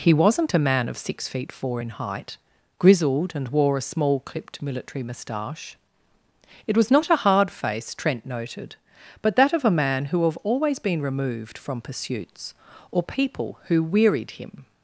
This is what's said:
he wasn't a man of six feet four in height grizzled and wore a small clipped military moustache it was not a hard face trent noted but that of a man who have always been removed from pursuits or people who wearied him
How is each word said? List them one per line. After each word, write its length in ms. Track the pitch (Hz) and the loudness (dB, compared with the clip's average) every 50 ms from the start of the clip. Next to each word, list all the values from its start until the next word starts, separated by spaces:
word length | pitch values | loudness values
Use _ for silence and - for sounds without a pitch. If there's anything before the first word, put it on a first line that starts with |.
he 140 | - 175 160 | 6 4 4
wasn't 400 | 147 165 202 233 - 330 - - | 6 4 4 4 2 0 0 2
a 20 | |
man 320 | 165 147 139 131 131 120 127 | 2 2 2 2 0 0 -2
of 80 | 127 | -6
six 300 | - - - - - - | -8 -8 -8 -8 -8 -10
feet 240 | - - 131 127 - | -8 -6 -6 -6 -8
four 280 | - - - 127 123 | -8 -6 -6 -4 -4
in 120 | 120 123 117 | -4 -6 -8
height 480 | 107 - 127 101 98 110 - - - _ _ _ _ _ _ _ _ _ | -8 -8 -6 -6 -6 -8 -10 -12 -20 _ _ _ _ _ _ _ _ _
grizzled 540 | - 185 196 165 170 139 131 139 180 185 - | 8 8 8 8 4 0 0 0 -2 -4 -4
and 140 | 147 135 120 | -6 -6 0
wore 280 | 135 151 143 143 139 | 2 2 2 2 2
a 40 | 135 | 0
small 400 | - - - 160 151 143 143 131 | -4 -6 -2 0 2 2 2 0
clipped 420 | _ - - 120 - - - - | _ -8 -10 -10 -10 -10 -14 -8
military 400 | 147 143 127 127 - - - 139 | -8 -6 -6 -6 -8 -8 -8 -8
moustache 720 | 123 117 123 - - - 117 107 107 120 156 - - - - _ _ _ _ _ _ _ _ _ _ _ _ _ _ _ - - _ - | -8 -8 -10 -12 -10 -8 -6 -6 -6 -8 -10 -12 -14 -18 -18 _ _ _ _ _ _ _ _ _ _ _ _ _ _ _ -20 -12 _ 2
it 80 | 202 | 4
was 120 | 220 220 - | 4 4 6
not 220 | 254 294 330 - | 4 4 4 2
a 60 | 349 | 0
hard 340 | - - 208 190 196 196 185 | 2 4 4 4 4 4 2
face 460 | - - - 117 107 113 - - - | -2 -4 -4 -4 -4 -4 -8 -10 -14
trent 280 | - - 156 131 117 _ | -4 -2 -2 -2 -2 _
noted 520 | 131 127 117 117 120 - 196 175 165 - _ _ _ _ - - - - - | -6 -6 -6 -6 -8 -8 -12 -12 -12 -14 _ _ _ _ -20 -20 -20 -20 -2
but 120 | - 220 202 | -2 2 4
that 200 | - 269 285 - | 6 4 4 4
of 120 | 311 262 | 2 2
a 60 | 220 | 2
man 340 | 175 160 143 135 135 131 139 | 2 4 2 0 0 -2 -2
who 220 | 139 170 175 165 | -2 0 0 0
have 100 | 165 151 - _ | 0 0 -2 _
always 360 | 202 233 269 311 294 277 - | -2 0 0 0 -2 -2 -2
been 220 | - 202 175 156 | -2 -2 -2 -2
removed 560 | 143 139 131 135 139 131 117 113 110 - - | -2 -2 -2 -2 -2 -2 -4 -6 -8 -12 -14
from 240 | - - - 131 120 | -14 -8 -8 -8 -8
pursuits 760 | - - 123 - - - 131 107 90 _ _ - - - - _ _ - - - - _ | -8 -10 -12 -12 -6 -6 -6 -6 -6 _ _ -18 -18 -18 -18 _ _ -20 -20 -20 -20 _
or 120 | - 180 170 | -4 -4 -4
people 580 | - - - 277 262 - - 117 107 - _ _ | -2 -2 -2 -2 -2 -2 -6 -6 -6 -8 _ _
who 180 | - 175 165 160 | 0 0 0 2
wearied 460 | 160 175 208 226 214 165 120 107 110 | 2 2 4 4 4 2 0 -4 -8
him 340 | - - 107 - - 143 131 _ _ _ | -12 -14 -14 -14 -14 -20 -20 _ _ _